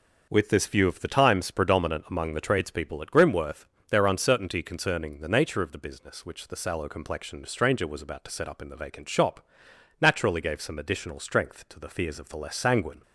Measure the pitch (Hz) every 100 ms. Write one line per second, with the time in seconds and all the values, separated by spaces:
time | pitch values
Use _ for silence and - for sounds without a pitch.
0 | _ _ _ 107 - 101 - 104 92 -
1 | - 135 135 95 - - 92 95 85 78
2 | - 87 80 78 - 98 92 - 78 76
3 | 78 151 170 90 76 - - _ _ 107
4 | 101 92 - 123 95 90 - 87 98 85
5 | 80 71 80 113 160 104 82 73 78 67
6 | - - 85 80 - - 92 82 73 80
7 | 73 76 - 71 69 - 123 131 82 73
8 | 71 69 - - 78 73 71 69 71 -
9 | 73 - 127 - _ _ - - _ _
10 | 160 - 110 85 78 76 - 76 73 95
11 | 87 69 - 120 85 - - - 78 -
12 | 82 76 73 78 73 - 127 123 78 64
13 | _